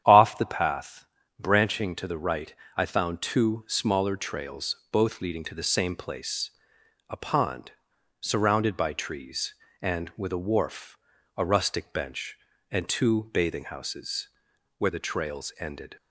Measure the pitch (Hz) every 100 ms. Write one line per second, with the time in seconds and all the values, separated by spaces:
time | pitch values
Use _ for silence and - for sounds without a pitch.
0 | - 104 113 - 110 - 80 71 - -
1 | _ _ _ - 92 101 107 - 101 85
2 | 92 82 87 80 78 - - - 90 101
3 | 87 85 - 131 110 113 - - 113 95
4 | 98 98 - 80 69 69 - - _ 107
5 | 110 - 90 82 78 80 - - 92 90
6 | - 67 - - - _ _ _ _ _
7 | _ - - 151 92 64 - _ _ _
8 | _ _ - 110 104 107 110 90 80 73
9 | - 71 65 67 - - _ _ 95 87
10 | 82 - 95 90 95 110 76 - - -
11 | _ _ _ - 87 101 - - - 85
12 | 67 64 - - _ _ _ 98 87 -
13 | 120 110 110 95 85 71 67 71 - 73
14 | 67 - - _ _ _ _ _ 101 85
15 | - 95 76 71 - - 80 73 71 -
16 | _